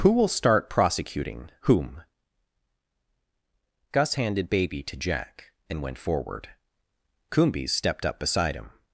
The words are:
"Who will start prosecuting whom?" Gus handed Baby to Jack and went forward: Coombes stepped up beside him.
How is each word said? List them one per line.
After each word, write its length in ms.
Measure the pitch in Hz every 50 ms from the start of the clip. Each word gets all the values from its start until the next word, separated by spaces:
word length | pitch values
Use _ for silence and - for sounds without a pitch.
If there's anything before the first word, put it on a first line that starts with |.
"Who 120 | - 190 226
will 140 | 247 226
start 400 | 185 - - - 123 110 101 -
prosecuting 840 | - - - 98 87 - - - - - 73 67 - 53 60 60 - _ _ -
whom?" 360 | - 123 87 69 62 64 73 - _ _ _ _ _ _ _ _ _ _ _ _ _ _ _ _ _ _ _ _ _ _ _ _ _ _ _ _ _ _ _ _ _ _ _ _ _
Gus 240 | - 139 151 - -
handed 360 | 151 123 107 101 98 90 -
Baby 320 | 107 95 92 82 78 71
to 140 | 69 - -
Jack 560 | 67 - 90 82 62 - - _ - - - _ _ _ _
and 120 | 90 78
went 160 | 71 65 65
forward: 500 | - - 92 82 71 62 50 50 53 - - - _ _ _ _ _ _ _ _ _ _ _ _ _ _ _
Coombes 440 | - 151 170 147 - 69 65 64 -
stepped 320 | - - 90 82 - -
up 120 | 76 -
beside 380 | _ - - - 95 85 78 69
him. 160 | 57 55 53 - _ _ _